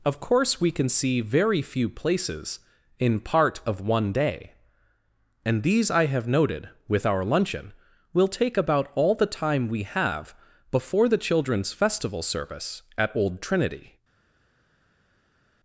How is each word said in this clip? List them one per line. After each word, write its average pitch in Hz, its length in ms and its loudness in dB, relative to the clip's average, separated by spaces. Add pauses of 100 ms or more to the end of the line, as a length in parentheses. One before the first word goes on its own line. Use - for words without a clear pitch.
Of 139 160 0
course 254 400 2
we 170 120 2
can 135 180 0
see 127 320 2
very 156 400 2
few 127 260 -2
places 104 720 -4 (380)
in 120 220 2
part 151 480 0
of 98 140 -4
one 107 300 0
day, 123 420 -4 (920)
and 113 160 0
these 208 300 2
I 165 160 2
have 131 200 -2
noted, 123 420 0 (180)
with 104 180 0
our 95 180 2
luncheon, 101 500 -2 (380)
will 185 160 4
take 240 300 -2
about 151 380 0
all 160 180 4
the 214 140 2
time 147 400 -2
we 110 160 -4
have 95 520 -4 (360)
before 190 360 2
the 226 120 2
Children's 127 520 0
Festival 104 520 -2
Service - 580 -6 (160)
at 110 180 0
Old 98 260 0
Trinity. - 580 -4 (1700)